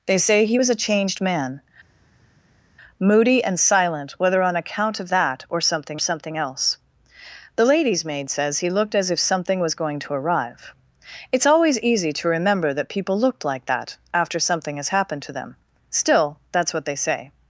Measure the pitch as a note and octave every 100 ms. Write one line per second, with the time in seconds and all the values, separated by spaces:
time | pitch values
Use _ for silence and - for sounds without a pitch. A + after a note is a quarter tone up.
0 | - F#3+ G#3 G#3+ G#3+ B3 B3+ A3+ - G#3
1 | G3 - F#3+ F3 C3 C#3 _ - _ _
2 | _ _ _ _ _ _ _ _ - _
3 | F#3+ G#3+ A#3 B3+ - F3+ - G3 F3+ D3+
4 | C#3+ - F#3 F#3 F#3 F3 - - G#3+ G#3+
5 | F3+ F#3 D#3 C3 - E3+ - E3 - D3+
6 | - D#3+ D#3+ D#3 C#3 C3 - - _ _
7 | _ - - - - - A#3 D#4 C#4 E3+
8 | D#3 C#3+ C#3 - C#3+ C#3+ F3 F#3+ G#3+ G#3
9 | F3+ E3+ - F#3+ F3 F#3+ E3 - D#3 D3
10 | - C#3 D3 E3 A#2+ - - - _ _
11 | - - - B3+ C#4+ D#4+ E4 B3+ A#3+ A3+
12 | E3 D3 E3+ E3 F#3+ G3 D#3 C#3 - G3+
13 | F#3+ G3 B3+ - D3 C3 - B2 A#2 -
14 | _ F3 E3 E3+ - E3+ D3+ C#3+ C#3+ G3
15 | F#3+ D3 - C3 B2 - _ _ _ -
16 | - A#3+ D3 D3+ _ F3+ E3+ D#3+ D3 C#3
17 | - B2+ C3 _